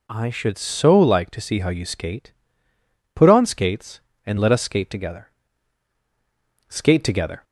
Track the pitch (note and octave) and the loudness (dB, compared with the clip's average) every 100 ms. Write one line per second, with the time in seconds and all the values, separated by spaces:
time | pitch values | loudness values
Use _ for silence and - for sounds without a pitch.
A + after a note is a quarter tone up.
0 | _ A2 A#2 - A2+ G2+ - - D3 G3 | _ -8 -8 -4 -6 -6 -10 2 4 6
1 | D#3 F#2 F#2+ - - G#2+ F#2 F2 F2 - | 6 2 -2 -12 -6 -4 -4 -6 -8 -10
2 | E2+ G#2+ - _ _ _ _ _ _ _ | -10 -10 -14 _ _ _ _ _ _ _
3 | _ - D#3+ A3+ A#3+ - F#2 G2 - - | _ 4 6 6 2 -2 -4 -4 -12 -20
4 | _ _ - G2+ G#2+ A#2+ - G2+ F#2 G2+ | _ _ -6 0 2 0 0 -6 -6 -8
5 | F2+ F2 - _ _ _ _ _ _ _ | -10 -12 -20 _ _ _ _ _ _ _
6 | _ _ _ _ _ _ _ - - D#3 | _ _ _ _ _ _ _ -4 0 2
7 | - F#2+ D#2+ E2+ _ | 0 -4 -6 -10 _